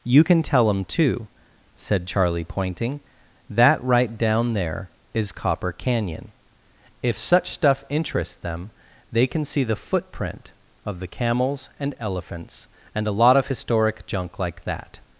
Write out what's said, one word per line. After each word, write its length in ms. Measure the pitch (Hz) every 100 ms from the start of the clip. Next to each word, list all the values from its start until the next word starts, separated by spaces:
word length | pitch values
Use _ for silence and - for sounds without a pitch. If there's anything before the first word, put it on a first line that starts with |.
You 200 | 123 131
can 200 | 165 170
tell 280 | - 131 113
'em 140 | 98
too," 440 | 95 - 151 95 110 _ _ _ _ -
said 320 | - 98 87
Charlie 380 | 104 87 85
pointing, 560 | 82 - 92 87 117 143 _ _ _ _ -
"that 320 | 104 127 151
right 340 | 127 123 123 113
down 380 | 110 110 120
there 360 | 110 82 85 95 _ _
is 180 | 113 104
Copper 400 | - 92 82 92
Canyon. 600 | - 127 120 98 80 104 _ _ _ _ _ - _
If 160 | 123 113
such 320 | - 180 -
stuff 340 | - 147 135 -
interests 460 | 147 160 98 - -
them, 340 | 85 82 95 _ - - _
they 140 | 113 127
can 180 | 160
see 200 | 147 147
the 120 | 117 107
footprint 760 | - 185 - - 90 - - _ _ _
of 160 | 110 90
the 80 | 90
camels 600 | - 120 120 131 139 - _
and 140 | 143 -
elephants 720 | 110 92 - 85 - - - _ -
and 120 | 107 107
a 40 |
lot 240 | 101 120 135
of 120 | -
historic 600 | 131 - 113 110 - -
junk 320 | 95 90 -
like 240 | 90 -
that." 360 | - 80 - - _